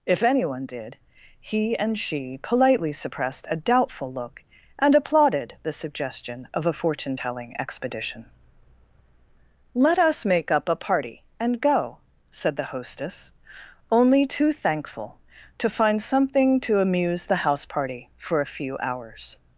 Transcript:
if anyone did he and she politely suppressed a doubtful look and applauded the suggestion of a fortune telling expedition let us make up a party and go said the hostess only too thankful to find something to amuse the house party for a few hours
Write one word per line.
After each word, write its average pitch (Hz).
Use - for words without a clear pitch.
if 180
anyone 196
did 117
he 214
and 220
she 135
politely 247
suppressed -
a -
doubtful 156
look 123
and 285
applauded 294
the 160
suggestion 131
of 156
a 165
fortune 147
telling 123
expedition 123
let 302
us 320
make 180
up 147
a -
party 139
and 240
go 190
said 151
the 135
hostess -
only 254
too 302
thankful 151
to 226
find 214
something 269
to 208
amuse 180
the 180
house 143
party 131
for 160
a 143
few 135
hours 127